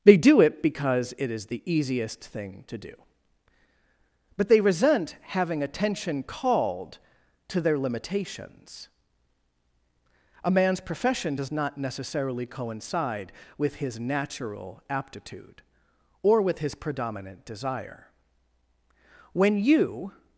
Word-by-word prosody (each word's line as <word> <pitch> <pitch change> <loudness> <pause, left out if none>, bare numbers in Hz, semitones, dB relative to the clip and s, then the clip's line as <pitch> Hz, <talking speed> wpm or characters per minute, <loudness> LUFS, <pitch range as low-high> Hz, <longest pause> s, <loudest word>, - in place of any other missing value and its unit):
They 205 -1 +13
do 285 - +9
it 155 0 +4
because 130 -5 0
it 135 - -3
is 110 -3 -7
the 120 0 -7
easiest 130 -9 -2
thing 100 -3 -11
to - - -9
do, - - -15 1.4
but 205 0 -1
they 220 -2 +9
resent 275 - +3
having 175 -5 -2
attention 185 -1 -2
called 255 - -1 0.5
to 180 - -1
their 160 -2 +2
limitations. 135 - -6 1.5
A 175 - 0
man's 185 0 +4
profession 180 - -2
does 135 0 -5
not 145 -2 -3
necessarily 135 -1 -4
coincide 115 -3 -6 0.2
with 145 -1 -1
his 130 -6 -6
natural 120 -7 -6
aptitude 135 0 -9 0.6
or 220 +2 +6
with 180 -5 0
his 150 -2 -4
predominant 110 - -7
desire. 125 0 -8 1.3
When 200 +3 +4
you 280 +10 +3
145 Hz, 110 wpm, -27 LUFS, 125-185 Hz, 1.5 s, They